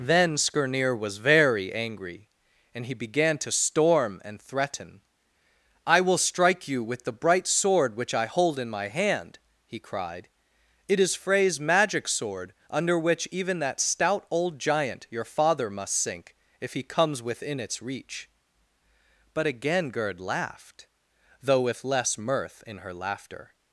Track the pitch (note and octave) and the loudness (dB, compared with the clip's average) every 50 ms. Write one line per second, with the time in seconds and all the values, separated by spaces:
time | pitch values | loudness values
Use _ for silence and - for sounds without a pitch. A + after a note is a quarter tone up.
0 | B2 B2+ D#3+ F3+ F3+ E3+ D3+ C#3+ - - - D3+ C#3 C3 C3 C3+ C3 C3 B2+ G#2+ | 2 4 4 4 4 4 2 0 -2 0 0 0 0 0 0 0 0 0 0 -2
1 | G#2+ G#2 G2 G#2 G#2+ C#3 D3+ D#3+ D3+ C3+ A#2 G2+ F#2+ F#2 F#2 A2 A2+ A2+ A2 F#2+ | -4 -6 -6 -2 4 6 6 8 8 6 4 2 -2 -4 -4 -4 -4 -4 -6 -10
2 | F#2+ F2 F2 F#2 G#2 _ _ _ _ _ _ _ _ _ _ A#2+ B2 A#2 C3+ A2 | -10 -12 -12 -14 -18 _ _ _ _ _ _ _ _ _ _ -10 -8 -8 -8 -8
3 | B2 A2+ G#2+ C#3+ D#3 D#3+ D3+ C3+ - B2 - - - - _ D#3 D3+ E3 E3+ D3+ | -8 -2 0 2 2 2 2 -2 -4 -2 0 0 0 2 _ 4 4 6 6 4
4 | B2+ G#2+ F#2+ F2+ - G#2 G#2+ G2+ - - B2+ C3+ C#3 C#3 - - F2+ E2 F#2 G2+ | 2 0 -4 -10 -12 -14 -14 -14 -14 -6 -2 -2 -2 -2 -4 -12 -12 -16 -18 -20
5 | _ _ _ _ _ _ _ _ _ _ _ _ _ _ _ _ _ - E3 F3+ | _ _ _ _ _ _ _ _ _ _ _ _ _ _ _ _ _ 4 4 4
6 | F#3 F#3 F#3 E3 - - - - F3+ F3+ F#3+ F#3 - - C3+ B2 A2+ A2 B2 B2 | 6 4 2 2 2 -2 2 4 4 4 4 2 -4 -4 -4 -4 -2 -4 -6 -6
7 | _ C3+ A#2 - - E3 F3 F#3 F3 - - - - G3 F#3+ F3+ C#3 B2 G#2 A2 | _ -10 -8 0 2 4 4 4 2 0 0 2 2 4 4 4 4 2 0 -6
8 | B2 - - A#2 A2+ A2 - F3 F3+ E3+ D3 C3+ B2 A2+ A2 G2+ G2+ G2+ G#2 D#3+ | -6 -2 -2 -2 -2 0 2 2 2 2 2 -2 -6 -6 -6 -6 -6 -6 -4 -2
9 | G3+ G#3 E3+ A2 E2+ - - - _ _ _ _ _ _ - G#2+ - - - G2+ | 0 0 0 -2 -4 -10 -20 -20 _ _ _ _ _ _ -14 -14 -10 -8 -6 -6
10 | F2+ E2+ E2+ F2+ G2 _ _ _ _ _ _ _ _ _ _ _ _ - G3 F#3+ | -6 -6 -10 -12 -16 _ _ _ _ _ _ _ _ _ _ _ _ 0 4 4
11 | F#3+ F3 - - - F#3 G3 G3 G3 F#3+ E3 C#3 D3 D#3 E3+ F#3+ G#3+ G3 F3+ D3+ | 4 2 2 -4 -2 0 2 4 4 2 2 0 0 2 4 4 4 2 0 -4
12 | - - - - B2 G#2+ G2 F#2 F#2 F#2 _ _ _ _ - D3+ E3+ E3+ F3 E3+ | -2 -2 -4 -2 -2 -4 -6 -6 -10 -12 _ _ _ _ -2 0 2 2 2 2
13 | D#3+ E3+ E3 - - - - F3+ F#3 F3+ F#3+ E3+ D3 C3+ - - - - - - | 4 2 2 2 0 -8 -6 -6 -4 -4 -4 -2 -4 -4 -2 -2 -2 -2 0 2
14 | F3 F3 G3+ G3 - _ E3+ E3+ F3 F3+ D#3+ B2+ - D3+ D3 D#3 D3 A#2+ F#2+ - | 2 2 2 0 -2 _ -2 -2 -2 -2 -4 -4 -2 0 0 0 0 -2 -6 -10
15 | - _ A2+ A2+ A2+ - - - D3+ D#3+ E3 C#3 B2 G#2 G2+ G2+ G2 - - - | -12 _ -8 -8 -8 -4 0 2 4 4 4 2 -2 -4 -4 -8 -6 -2 -2 -2
16 | - B2 F#2+ F2 - - _ _ _ _ _ _ - - - C3+ B2 _ - - | -2 -2 -4 -8 -12 -20 _ _ _ _ _ _ -10 -6 -6 -8 -8 _ 2 2
17 | E3 D#3 D3 A#2+ A#2 A#2+ A2+ - - C#3+ D3 C3 A2 - - - G#2+ B2 C3+ A#2 | 2 2 0 -4 -6 -6 -6 -6 -6 -8 -6 -6 -6 -8 -8 -8 -8 -8 -10 -10
18 | - - - - - _ _ _ _ _ _ _ _ _ _ _ _ _ _ _ | -10 -12 -14 -14 -14 _ _ _ _ _ _ _ _ _ _ _ _ _ _ _
19 | _ _ _ _ _ _ _ D#3 D#3 D#3 C3 A2+ A2+ C#3+ E3+ F#3 E3+ C3+ G2+ A#2+ | _ _ _ _ _ _ _ -2 -2 -2 -4 -2 -4 -2 0 0 -2 -2 -4 -4
20 | A2 G2+ F#2 F2 F#2 F#2+ B2+ E3 D#3+ - - - - - _ - - _ _ _ | -4 -4 -4 -6 -6 -6 -4 -4 -4 -8 -10 -16 -20 -20 _ -20 -20 _ _ _
21 | _ _ _ _ _ _ _ _ B2 C3 C3+ C3 B2 B2 A2+ - - C3 C3+ B2+ | _ _ _ _ _ _ _ _ 2 2 4 4 4 0 -2 -4 -4 -2 -2 0
22 | A#2 - - - G#2+ A#2+ C3+ A#2+ E2+ E2 - - - A2+ G#2+ F2+ F#2 F#2+ F2+ F2 | 0 -2 -4 -4 -4 -2 -2 -2 -4 -6 -12 -18 -16 -16 -14 -12 -12 -12 -10 -6
23 | F2+ G2 G2+ F#2+ - _ F#2+ - - _ _ _ _ _ | -6 -6 -6 -6 -10 _ -16 -18 -18 _ _ _ _ _